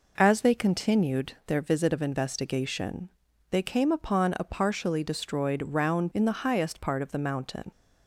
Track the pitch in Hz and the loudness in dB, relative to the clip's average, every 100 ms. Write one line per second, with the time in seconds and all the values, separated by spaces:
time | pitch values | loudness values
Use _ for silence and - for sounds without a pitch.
0 | _ - 196 220 247 240 202 180 - 214 | _ 4 6 6 4 4 2 2 2 2
1 | 156 131 139 - - 147 147 156 165 156 | 2 0 -4 -12 -2 -2 2 2 2 0
2 | 143 135 135 - 131 135 131 - 92 - | -2 -2 -4 -4 -4 -4 -4 -4 -6 -6
3 | 180 _ _ _ _ 185 185 240 285 320 | -12 _ _ _ _ -2 0 0 2 0
4 | - 196 185 - - - 196 208 185 156 | 0 2 2 0 -6 0 0 0 -2 -2
5 | 151 151 - 147 139 139 139 151 151 170 | -2 -6 -4 -2 0 -2 -2 0 2 0
6 | 175 - 220 220 262 233 160 - - 135 | 0 0 0 0 -2 0 -2 -4 -4 -4
7 | 143 - 143 135 131 - - _ _ _ | -4 -4 -2 -4 -6 -12 -14 _ _ _